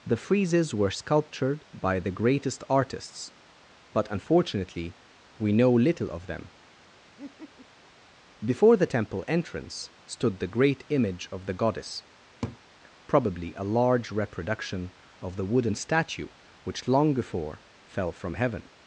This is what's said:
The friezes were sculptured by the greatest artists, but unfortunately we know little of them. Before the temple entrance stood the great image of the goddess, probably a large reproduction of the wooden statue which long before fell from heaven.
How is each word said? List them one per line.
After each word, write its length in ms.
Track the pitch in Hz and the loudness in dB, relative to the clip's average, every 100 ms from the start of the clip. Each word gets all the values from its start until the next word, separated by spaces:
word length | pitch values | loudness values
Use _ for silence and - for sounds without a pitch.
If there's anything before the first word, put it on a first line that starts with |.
The 120 | - 113 | -2 -2
friezes 560 | - 202 185 170 160 | 2 0 4 2 2
were 160 | 104 101 | 2 0
sculptured 720 | - - 151 151 - 131 147 - | 0 2 2 2 -4 -2 -2 -8
by 260 | 110 95 95 | -4 -2 0
the 120 | 95 | -2
greatest 540 | 92 110 139 135 - - | 0 2 2 -2 -6 0
artists, 640 | 135 127 - - - - - - - - - - | 0 2 -6 -12 -16 -18 -18 -20 -20 -20 -20 -4
but 160 | 110 104 | -2 -2
unfortunately 880 | 101 - 170 170 107 90 87 85 - - - - - | -6 2 2 2 -4 -4 -6 -8 -10 -20 -20 -20 -2
we 140 | 107 | 2
know 200 | 107 127 | 6 6
little 380 | 120 135 170 101 | 6 4 2 -4
of 160 | 78 - | -6 -8
them. 260 | 80 - - - - - - - - 277 - 320 - - - - - - - - - | -10 -12 -20 -20 -20 -20 -20 -20 -18 -18 -18 -20 -20 -20 -20 -20 -20 -20 -20 -20 -8
Before 340 | 107 127 214 233 | -4 6 6 6
the 100 | |
temple 400 | 165 123 107 98 85 | 4 2 0 -4 0
entrance 640 | 165 - 80 - - - - | -2 -2 -8 -10 -14 -14 -18
stood 340 | - - 123 92 | -18 -2 -2 -2
the 140 | 92 | -4
great 320 | 107 143 131 - | 2 2 2 -2
image 380 | 147 104 90 - | 0 0 -2 -8
of 140 | 95 95 | -8 -8
the 60 | |
goddess, 500 | 92 113 95 - - - - - - - - - - - - | 0 0 0 -10 -14 -16 -20 -20 -8 -8 -8 -20 -20 -20 -20
probably 480 | - 147 113 87 82 | 0 0 2 -4 -8
a 100 | 80 | -6
large 460 | 101 113 123 127 113 | -2 2 4 2 0
reproduction 840 | 104 104 - 92 110 - 95 90 - - - | -4 -4 -6 -6 -6 -6 -6 -8 -12 -20 -12
of 140 | 95 | -10
the 100 | 95 | -6
wooden 300 | 95 123 123 | 0 0 0
statue 540 | 107 - 160 160 - 76 - - - | -4 -2 -2 -2 -8 -12 -14 -20 -12
which 240 | - - - | -10 -6 2
long 260 | 131 151 | 4 4
before 480 | 131 110 95 78 - - - | 2 -2 -6 -6 -10 -18 -20
fell 300 | - - 90 | -10 -4 -4
from 220 | - 90 | -4 -8
heaven. 340 | 85 123 92 - - | -2 -2 -4 -12 -20